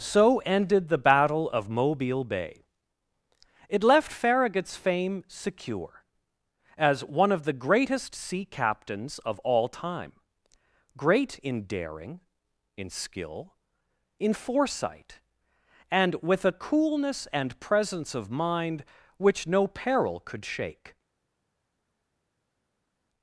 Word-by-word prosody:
So 220 +4 +6
ended 195 -1 +2
the 165 +1 +2
battle 145 +3 +5
of 105 -1 -2
Mobile 130 +2 0
Bay. 120 - -7 1.0
It 205 +1 0
left 275 +6 +7
Farragut's 240 -6 +1
fame 185 0 -1
secure 120 - -9 0.7
as 145 -3 +3
one 190 +7 +3
of 190 -6 0
the 145 -5 -3
greatest 250 - +2
sea 185 +1 -6
captains 115 - -4
of 110 -3 -5
all 120 -2 +2
time; 175 +6 -9 0.8
great 270 -2 +2
in 120 -6 -5
daring, 95 - -9 0.5
in 95 - -10
skill, - - -9 0.7
in 210 +2 +2
foresight, 265 +5 -3 0.7
and 185 -3 +4
with 190 +3 +1
a 190 - +6
coolness 295 - -1
and 135 -4 -4
presence 190 -9 -1
of 115 -4 -7
mind 165 +1 -2 0.3
which 200 0 +3
no 195 +4 +3
peril 255 +5 -1
could - - -13
shake. - - -8
175 Hz, 110 wpm, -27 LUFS, 135-205 Hz, 1.0 s, left